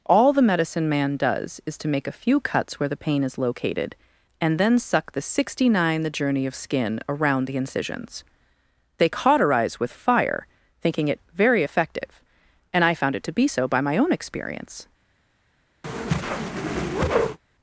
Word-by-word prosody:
All 260 Hz, +7 st, +7 dB
the 280 Hz, -, +4 dB
medicine 165 Hz, -7 st, +2 dB
man 140 Hz, -1 st, +1 dB
does 135 Hz, -2 st, -2 dB
is 155 Hz, -1 st, -7 dB
to -, -, -7 dB
make 140 Hz, -2 st, -1 dB
a -, -, -7 dB
few 260 Hz, +5 st, +2 dB
cuts -, -, -2 dB
where 145 Hz, -1 st, -1 dB
the 145 Hz, -, -5 dB
pain 145 Hz, -3 st, -1 dB
is 130 Hz, -1 st, -4 dB
located 125 Hz, -2 st, -3 dB, 0.5 s
and 160 Hz, -1 st, +1 dB
then 225 Hz, +5 st, +5 dB
suck 160 Hz, -8 st, -1 dB
the 140 Hz, -, -4 dB
sixty 270 Hz, -, -1 dB
nine 170 Hz, -8 st, +3 dB
THE 155 Hz, -, -1 dB
JOURNEY 140 Hz, -2 st, -1 dB
OF 130 Hz, -, -7 dB
skin 115 Hz, -6 st, -2 dB
around 145 Hz, -2 st, +1 dB
the 135 Hz, +1 st, -5 dB
incisions. 130 Hz, +1 st, -6 dB, 0.7 s
They 170 Hz, -, +5 dB
cauterize 280 Hz, -, +3 dB
with -, -, -2 dB
fire, -, -, +1 dB, 0.3 s
thinking 160 Hz, -2 st, 0 dB
it 140 Hz, -, -2 dB
very 210 Hz, +4 st, +5 dB
effective, 160 Hz, +2 st, -3 dB, 0.5 s
and 180 Hz, -1 st, +4 dB
I 170 Hz, 0 st, +5 dB
found 135 Hz, -3 st, -1 dB
it -, -, -7 dB
to -, -, -5 dB
be 250 Hz, +3 st, +3 dB
so 130 Hz, -, +1 dB
by 130 Hz, 0 st, +2 dB
my 145 Hz, +6 st, 0 dB
own 290 Hz, +7 st, +4 dB
experience. -, -, -7 dB
155 Hz, 165 wpm, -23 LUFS, 140-190 Hz, 0.7 s, All